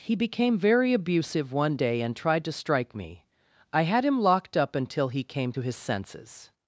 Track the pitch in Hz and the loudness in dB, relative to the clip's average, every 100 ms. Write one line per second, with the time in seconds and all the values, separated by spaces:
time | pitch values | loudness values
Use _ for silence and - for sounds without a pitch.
0 | - 214 226 - 240 220 208 240 254 247 | -2 -2 -2 0 0 2 4 4 4 2
1 | 170 170 156 160 135 135 151 139 127 120 | 2 0 2 -2 -2 0 0 2 0 0
2 | 117 117 160 160 160 151 - 139 123 104 | -2 -2 0 0 -2 -8 0 0 0 -8
3 | 82 87 _ _ _ _ _ 151 160 226 | -10 -14 _ _ _ _ _ 0 2 2
4 | 277 262 196 185 - 170 139 143 127 - | 2 2 4 2 0 0 0 -2 -2 -2
5 | 135 131 127 143 123 127 123 120 - 101 | -2 -2 -6 -4 -4 -4 -6 -6 -4 -4
6 | 98 - - - - _ | -4 -14 -18 -20 -20 _